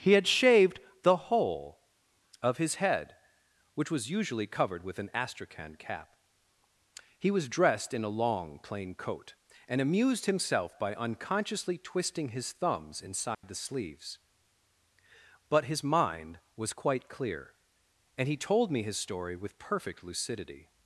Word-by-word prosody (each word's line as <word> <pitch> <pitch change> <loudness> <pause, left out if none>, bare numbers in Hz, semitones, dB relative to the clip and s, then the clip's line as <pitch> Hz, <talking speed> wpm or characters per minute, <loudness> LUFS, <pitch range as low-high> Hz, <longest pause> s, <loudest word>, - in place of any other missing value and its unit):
He 190 - +7
had 200 -2 +8
shaved 210 -4 +8 0.2
the 180 0 +5
whole 70 - 0 0.6
of 125 +1 +2
his 160 -2 +1
head, 195 - 0 0.6
which 150 +3 -2
was 145 -7 -1
usually 150 - -2
covered 90 -3 -1
with 95 0 -9
an 100 -1 -7
astrakhan 110 -10 -6
cap; - - -10 1.0
he 185 - +2
was 190 -7 +1
dressed 170 +2 +3
in 120 -3 -2
a 105 0 -4
long, 110 -10 -1
plain 95 +1 -9
coat - - -8 0.3
and 125 +2 0
amused 205 - +3
himself 190 -3 +1
by 100 - -2
unconsciously 185 - -2
twisting 170 -4 -3
his 125 +1 -5
thumbs 75 +2 -3
inside 95 0 -4
the - - -13
sleeves; 75 - -7 1.3
but 150 0 +5
his 150 -2 -2
mind 85 - +1 0.2
was 110 -1 -5
quite 135 -4 0
clear, - - -7 0.6
and 130 0 0
he 150 0 0
told 210 - +2
me 125 - +1
his 105 -2 -4
story 90 -2 -4
with 100 +2 -11
perfect - - -5
lucidity. 70 - -6
130 Hz, 145 wpm, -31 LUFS, -, 1.3 s, had